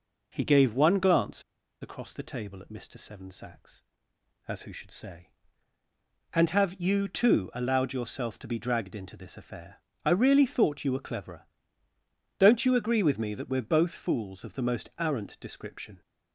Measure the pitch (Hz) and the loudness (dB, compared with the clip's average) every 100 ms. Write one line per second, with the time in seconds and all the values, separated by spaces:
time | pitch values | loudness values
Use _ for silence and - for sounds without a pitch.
0 | _ _ _ - 110 143 135 117 156 196 | _ _ _ -8 2 4 4 4 2 4
1 | 190 156 104 - - _ _ _ - - | 4 2 0 -10 -18 _ _ _ -14 -12
2 | 120 - - 127 104 95 95 98 - - | -12 -12 -10 -8 -8 -12 -12 -14 -14 -14
3 | - 98 92 - 92 - - - _ _ | -14 -12 -12 -12 -16 -18 -20 -20 _ _
4 | _ _ _ _ - 104 - 92 98 - | _ _ _ _ -10 -10 -8 -14 -14 -12
5 | 104 85 - _ _ _ _ _ _ _ | -12 -14 -20 _ _ _ _ _ _ _
6 | _ _ _ 165 165 202 190 185 175 202 | _ _ _ 2 2 4 0 0 0 0
7 | 196 - 240 139 92 123 123 131 131 131 | 0 0 4 4 0 -4 0 0 0 -4
8 | 120 - 120 - 113 117 123 120 95 101 | -6 -4 -6 -6 -6 -4 -2 -2 -2 -10
9 | 92 87 90 - - 92 87 - _ _ | -10 -12 -14 -14 -14 -14 -14 -20 _ _
10 | 151 185 262 277 269 - 180 147 139 131 | 0 4 6 6 4 4 2 2 -2 -2
11 | - 113 92 80 _ _ _ _ _ _ | -4 -6 -6 -14 _ _ _ _ _ _
12 | _ _ _ _ 196 233 254 247 233 233 | _ _ _ _ 6 8 2 2 2 2
13 | 170 110 107 104 - 131 113 156 170 - | 2 2 -2 -4 -2 -4 2 2 2 -2
14 | - 135 101 95 110 - 123 120 - - | -2 -2 -2 -10 -10 -2 -2 -2 -6 -4
15 | 165 131 98 - 107 - 104 - - 92 | -2 -2 -4 -10 -14 -10 -12 -12 -16 -16
16 | _ _ _ | _ _ _